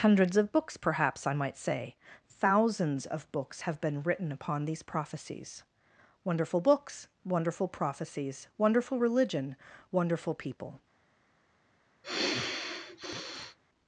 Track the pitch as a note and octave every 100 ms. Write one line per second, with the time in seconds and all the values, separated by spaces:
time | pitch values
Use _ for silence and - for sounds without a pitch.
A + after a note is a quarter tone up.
0 | G#3+ G3+ F3+ G3 G#3 G#3+ - - E3+ D3+
1 | C#3+ - C#3+ C#3+ C#3 - - C3+ B2 -
2 | - - _ - G3 G3+ A3+ G3+ D#3+ C#3
3 | - D#3 - D3+ C3 - - D3+ D#3+ C#3+
4 | D3+ - E3 C3+ - D3 D3+ D#3+ - E3
5 | D3 D3+ - - - - _ _ _ _
6 | - _ F#3 E3 D#3+ F3 A3 C#4+ - -
7 | - _ F#3 F3 E3 E3 F3+ - D#3 -
8 | D#3 - C#3 C3+ - - G#3+ A#3 A#3+ C4
9 | A#3+ A#3+ C4 D3+ C#3 C3 - - - F#3
10 | E3+ E3 - D3+ D3 - - C3+ _ _
11 | _ _ _ _ _ _ _ _ _ _
12 | - - - - - - - - - -
13 | - - - - - - _ _